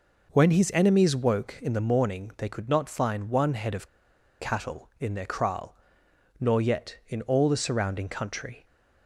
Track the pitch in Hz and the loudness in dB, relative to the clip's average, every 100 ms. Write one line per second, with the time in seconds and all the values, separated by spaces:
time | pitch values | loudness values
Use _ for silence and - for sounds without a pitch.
0 | _ _ _ 139 165 170 190 165 196 190 | _ _ _ 4 6 6 4 4 4 6
1 | 180 135 123 104 - - 143 110 113 123 | 4 4 0 0 -4 -8 -2 0 2 2
2 | 117 92 104 - 107 - 113 151 139 - | 2 -4 -12 -8 -8 -8 0 0 0 -2
3 | 120 104 104 127 147 123 110 98 - _ | -2 -2 -2 0 0 -2 -4 -6 -10 _
4 | _ _ _ _ - 110 - - - _ | _ _ _ _ -6 -4 -6 -12 -16 _
5 | 110 98 92 - 107 95 - _ _ _ | -8 -6 -8 -4 -4 -4 -12 _ _ _
6 | _ _ _ _ 120 113 113 117 - - | _ _ _ _ 0 2 0 -2 -4 -20
7 | _ 113 - 131 147 143 - 117 98 95 | _ -10 -2 0 2 0 -2 -2 -2 -4
8 | 95 - 104 - 123 120 _ _ _ _ | -6 -6 -8 -8 -12 -16 _ _ _ _